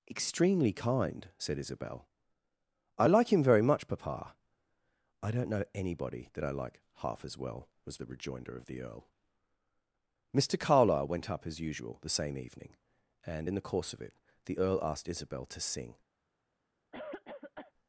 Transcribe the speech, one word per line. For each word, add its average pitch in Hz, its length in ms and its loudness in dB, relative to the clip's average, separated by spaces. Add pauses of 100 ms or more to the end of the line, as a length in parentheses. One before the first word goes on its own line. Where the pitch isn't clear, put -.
"Extremely 165 640 4
kind," - 640 0
said 71 220 -4
Isabel. 67 500 -10 (880)
"I 113 100 6
like 220 240 8
him 175 120 6
very 120 180 8
much, 135 260 2
papa." - 480 -6 (880)
"I 101 100 -2
don't 123 180 0
know 104 160 0 (100)
anybody 71 580 -4
that 80 120 -4
I 71 80 -2
like 65 300 -6 (120)
half - 320 -6
as - 120 -10
well," 62 320 -8 (140)
was 69 140 -10
the 64 80 -8
rejoinder 62 500 -10
of 62 100 -14
the 64 160 -10
earl. 60 280 -14 (1200)
Mister 139 240 2
Carlyle 98 520 6
went 85 220 -2
up - 160 -6
as 80 140 -6
usual 71 420 -6
the 76 80 -10
same 73 280 -2
evening, - 380 -14 (500)
and, 80 240 -4
in 92 80 -2
the 98 120 -4
course - 260 -2
of - 100 -12
it, - 100 -14 (320)
the 87 140 -4
earl 95 260 2
asked 78 240 -4
Isabel 71 380 -8
to - 140 -14
sing. - 360 -6 (1900)